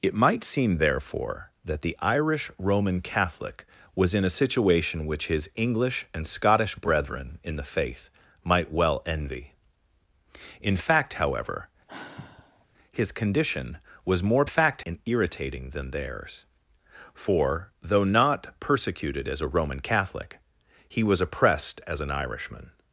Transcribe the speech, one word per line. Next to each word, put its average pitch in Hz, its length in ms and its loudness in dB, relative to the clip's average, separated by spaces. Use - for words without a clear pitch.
It 92 140 0
might 127 280 4
seem, 110 340 2
therefore, 65 720 -2
that 76 200 -6
the 85 160 -2
Irish 147 580 0
Roman 98 440 0
Catholic - 640 -4
was 92 200 4
in 98 100 4
a 92 60 4
situation 87 760 2
which 78 220 -4
his 78 280 0
English 120 560 -2
and 82 140 -6
Scottish 107 480 2
brethren 73 680 -2
in 78 120 -6
the 71 140 -8
faith 65 400 -6
might 87 300 0
well 80 320 2
envy. 71 480 -6
In 101 160 0
fact, 147 400 2
however, 60 540 -2
his 110 200 0
condition 98 680 -2
was 90 180 2
more 117 220 4
fact 151 420 2
and 85 200 -8
irritating 69 640 -2
than 67 220 -8
theirs. 65 520 -8
For, 82 580 0
though 101 220 4
not 117 560 2
persecuted 78 720 -2
as 71 100 -4
a 73 80 -2
Roman 73 320 0
Catholic, - 600 -4
he 110 140 0
was 98 180 4
oppressed - 680 2
as 76 140 -6
an 71 100 -4
Irishman. 64 640 -8